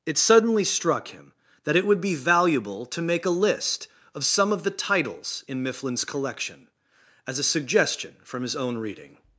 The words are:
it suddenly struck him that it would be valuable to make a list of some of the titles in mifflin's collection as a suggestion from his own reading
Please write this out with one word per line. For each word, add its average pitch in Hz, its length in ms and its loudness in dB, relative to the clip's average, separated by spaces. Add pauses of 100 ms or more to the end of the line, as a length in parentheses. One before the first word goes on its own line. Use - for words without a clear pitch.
it 156 120 -2
suddenly 220 460 6
struck - 460 0
him 71 240 -20 (300)
that 151 120 -2
it 190 100 2
would 202 160 4
be 190 140 0
valuable 131 720 2
to - 140 -6
make 170 240 -2
a 190 40 2
list - 580 0 (260)
of 143 120 -6
some 202 260 2
of 185 120 -2
the 190 80 0
titles - 760 -4
in 131 140 -6
mifflin's 127 420 -4
collection 123 640 -8 (600)
as 131 100 -6
a 139 60 -2
suggestion 147 800 0
from 123 180 -8
his 123 140 -4
own 123 220 -4
reading 87 400 -10 (200)